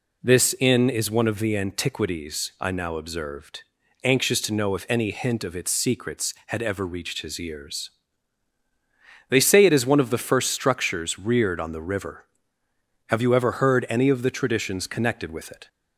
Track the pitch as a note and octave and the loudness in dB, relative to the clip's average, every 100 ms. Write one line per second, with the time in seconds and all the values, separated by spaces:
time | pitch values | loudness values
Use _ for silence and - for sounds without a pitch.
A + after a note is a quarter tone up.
0 | _ _ A#2+ B2+ - - C3 B2 B2 A#2 | _ _ 4 6 4 2 4 4 4 0
1 | G2+ A2 A2+ G2+ A2 G#2 G2 - C#3 - | 0 0 0 0 -2 -2 -4 -4 -6 0
2 | G2+ E2+ D2+ - - _ F#2+ F#2 E2+ D#2+ | 0 0 -6 -8 -10 _ -4 -4 -4 -6
3 | D#2 E2 D2 C#2+ - - _ _ _ _ | -6 -8 -8 -10 -14 -20 _ _ _ _
4 | B2 C3 - A#2+ - G#2+ G#2 F#2+ - A#2+ | 0 2 2 -2 -2 -2 -2 -4 -2 -2
5 | G#2+ - B2+ A#2 F#2 F2 - - - - | -2 -4 -4 -4 -4 -8 -6 -2 -2 -2
6 | - - - - - G#2+ A2+ G2 F#2 F2 | -6 -6 -8 -8 -8 -6 -4 -4 -6 -6
7 | D#2+ - D#2 - E2+ D2+ D2 - - _ | -8 -10 -10 -10 -8 -10 -12 -12 -12 _
8 | _ _ _ _ _ _ _ _ _ _ | _ _ _ _ _ _ _ _ _ _
9 | - - _ C3 - G3+ F#3+ D3 A#2+ C#3+ | -20 -20 _ 4 8 8 8 6 4 2
10 | A#2 A#2 - B2+ - - C#3 B2+ - F2+ | 4 -2 0 0 0 -2 0 0 -2 -4
11 | E2 - G2 A#2+ G#2 E2+ D#2+ D#2+ E2 G2 | -6 -6 0 2 2 -2 -6 -8 -4 -4
12 | E2 - _ _ _ _ _ _ _ _ | -6 -14 _ _ _ _ _ _ _ _
13 | - A2+ B2 B2 B2 - C3+ B2+ A#2 A#2 | -4 0 2 2 2 2 2 2 0 2
14 | C3+ C3 B2 - B2+ A2 - F#2+ - - | 2 2 -2 -2 -2 -2 -4 -6 -6 -2
15 | A#2 G#2+ E2 D#2+ - - - _ _ | -2 -2 -8 -10 -12 -18 -20 _ _